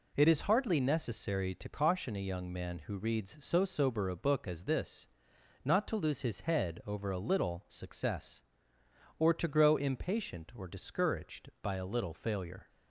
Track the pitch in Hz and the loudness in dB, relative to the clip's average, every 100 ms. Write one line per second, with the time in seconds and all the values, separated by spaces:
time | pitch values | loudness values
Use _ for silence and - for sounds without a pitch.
0 | _ - 147 156 - 233 247 156 127 156 | _ 4 6 6 4 2 4 2 4 2
1 | - 110 - 98 92 92 - - 156 185 | 0 -4 -2 0 0 -4 -10 0 2 2
2 | - 101 98 92 90 90 87 87 - 101 | -2 -2 -2 -2 -2 -4 -4 -4 -6 -4
3 | 110 113 95 - - 175 190 - 135 113 | 0 -2 -2 -8 0 2 2 2 0 2
4 | 95 90 135 139 98 85 104 151 - - | -2 0 0 0 -2 -6 -2 -2 -2 -8
5 | - _ _ _ _ _ 131 180 - 220 | -10 _ _ _ _ _ 0 0 2 0
6 | 160 147 117 - - 160 90 82 - 104 | 0 0 -2 -2 0 0 0 -4 -6 -4
7 | 98 92 107 185 98 87 _ - 92 - | -2 -2 0 0 0 -4 _ -12 -10 -4
8 | 123 87 - - _ _ _ _ _ _ | -2 -2 -8 -14 _ _ _ _ _ _
9 | - _ 160 165 160 143 151 156 139 131 | -20 _ 2 4 2 6 6 6 0 -2
10 | - 220 - 85 80 - 92 - - - | -2 -2 -2 -8 -10 -10 -8 -6 -6 0
11 | 180 87 80 - - _ 101 95 92 117 | 0 0 -4 -14 -16 _ -2 -2 0 0
12 | 92 80 113 104 87 87 - _ _ | -2 -4 -2 -2 -2 -8 -14 _ _